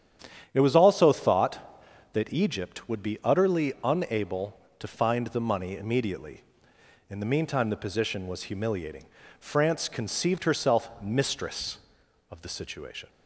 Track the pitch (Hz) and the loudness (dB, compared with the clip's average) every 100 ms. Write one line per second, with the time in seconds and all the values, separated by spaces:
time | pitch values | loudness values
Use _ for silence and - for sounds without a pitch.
0 | _ _ - - - 135 139 165 190 190 | _ _ -20 -20 -2 4 6 8 8 8
1 | 160 - - 92 120 - - - - - | 6 6 4 4 2 -2 -18 -20 -20 -20
2 | _ 107 107 139 202 98 90 - - 110 | _ -4 -2 0 0 -2 -8 -10 -8 -6
3 | 104 107 117 151 190 170 147 - 120 165 | -4 -2 2 4 4 2 -2 -2 0 0
4 | 180 110 92 92 101 - _ _ - - | 0 -2 -2 -4 -6 -10 _ _ -14 0
5 | 113 120 117 120 113 98 92 98 104 123 | 0 2 -2 -4 -2 -2 -4 -8 -2 -2
6 | 113 87 73 - _ _ _ _ - _ | 0 -6 -10 -16 _ _ _ _ -20 _
7 | _ 98 107 143 160 139 110 101 107 101 | _ -8 -2 -2 0 -2 -2 -2 -4 -2
8 | 110 101 92 90 - 98 113 98 78 78 | -2 -4 -8 -10 -8 -6 -4 -4 -8 -12
9 | - - - - - 147 156 160 - - | -18 -20 -20 -20 -2 0 2 0 -6 -6
10 | 107 - 175 185 165 - 139 117 - - | -6 -4 -2 -2 -2 0 2 2 0 -12
11 | 101 123 139 - 82 - - - _ _ | -2 -2 -2 -4 -8 -8 -10 -12 _ _
12 | _ _ _ 87 90 - 90 - 67 - | _ _ _ -16 -14 -12 -12 -12 -12 -14
13 | - _ | -16 _